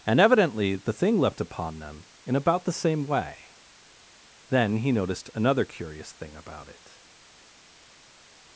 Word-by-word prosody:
And - - +3
evidently 170 - +5
the 95 - -5
thing - - +1
leapt - - 0
upon 80 -1 -8
them 75 +2 -16 0.2
in 130 - -2
about 170 +6 +1
the 180 - -2
same 160 -3 -1
way. 140 0 -3 1.1
Then 115 -5 +2
he 130 +4 0
noticed 95 -5 -3
another 125 +4 +2
curious 80 -2 -13
thing 75 -1 -16
about 80 - -17
it. - - -23
115 Hz, 140 wpm, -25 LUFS, -, 1.1 s, evidently